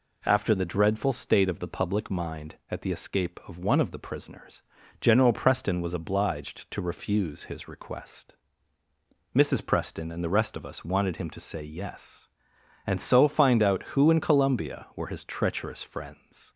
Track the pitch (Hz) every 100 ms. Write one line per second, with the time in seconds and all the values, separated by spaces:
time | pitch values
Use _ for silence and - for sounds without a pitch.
0 | _ _ 104 104 - 98 90 98 104 110
1 | 135 123 - 104 92 85 87 - 90 101
2 | - 92 82 80 76 - _ 90 95 87
3 | - 98 90 - - 87 92 143 107 -
4 | - 78 - - - - _ _ - _
5 | 117 117 127 110 131 131 - 90 85 87
6 | 82 98 101 73 73 - - - 87 -
7 | - 104 87 71 - - - - - 82
8 | - - - _ _ _ _ _ _ _
9 | _ _ _ 135 143 120 - 90 - -
10 | 82 82 85 101 107 - 80 - 85 95
11 | 98 85 85 - - 80 76 80 98 -
12 | - - _ _ _ _ _ _ - 95
13 | - 127 143 - 135 117 104 95 - -
14 | 151 165 - 143 135 127 76 - - -
15 | 82 85 - - 98 - 76 73 - -
16 | 73 - _ - -